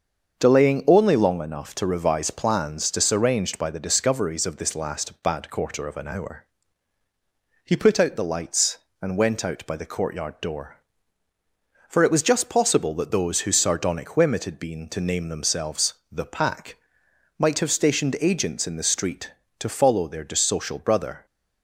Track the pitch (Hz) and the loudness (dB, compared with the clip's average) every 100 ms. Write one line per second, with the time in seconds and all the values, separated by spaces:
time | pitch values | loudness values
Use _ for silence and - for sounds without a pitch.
0 | _ _ _ _ 127 131 139 139 - 185 | _ _ _ _ 6 8 6 4 6 6
1 | 214 135 98 87 80 73 73 - 92 87 | 6 4 4 2 -6 -8 -10 -4 -2 0
2 | 85 80 78 - 113 107 76 76 - - | 2 0 -2 -2 0 0 -2 -6 -6 -2
3 | - 104 120 120 90 - 80 80 87 - | 0 2 2 0 -4 -4 -6 -6 -2 0
4 | 127 131 90 80 92 78 85 - 78 73 | 0 0 -2 -2 -6 -4 -6 -6 -8 -6
5 | - - 87 78 - - 78 - 73 73 | -10 -4 -4 -4 -6 -6 -6 -6 -8 -8
6 | 71 85 80 78 _ _ _ _ _ _ | -8 -8 -10 -14 _ _ _ _ _ _
7 | _ _ _ _ _ _ _ 170 220 208 | _ _ _ _ _ _ _ 4 4 4
8 | 170 - 87 82 80 - - - _ _ | 0 0 -4 -4 -4 -2 -2 -2 _ _
9 | 95 92 110 110 92 78 - 80 - - | -6 2 2 2 -4 -6 -8 -10 -8 -4
10 | 95 85 78 - 87 73 69 - _ _ | -4 -4 -10 -8 -8 -8 -12 -20 _ _
11 | _ _ _ _ _ _ _ _ _ - | _ _ _ _ _ _ _ _ _ 2
12 | 165 151 - 247 - 240 226 147 78 78 | 4 4 2 2 2 0 2 2 0 -4
13 | - 104 85 85 104 92 98 87 92 85 | -2 0 0 -2 0 0 2 0 0 -2
14 | - - 165 110 - 78 82 80 82 98 | -2 2 2 2 -6 -10 -10 -10 -8 -4
15 | 90 90 82 78 - 87 78 76 - - | -2 -2 -4 -4 -4 -2 -6 -4 -4 -4
16 | _ 78 - - 147 - - - _ _ | _ -8 -8 -2 -2 -2 -16 -20 _ _
17 | _ _ _ _ 156 147 156 - 156 139 | _ _ _ _ 0 0 -2 2 2 2
18 | 143 - 165 185 90 71 - 82 - - | -2 0 0 0 -2 -4 -6 -4 -2 0
19 | 95 71 - _ _ _ 113 - 135 107 | -2 -6 -14 _ _ _ -8 2 2 4
20 | 80 80 78 - - 90 - 73 - 110 | -2 -8 -6 -2 0 -2 -4 -6 0 0
21 | 73 - _ _ _ _ | -2 -12 _ _ _ _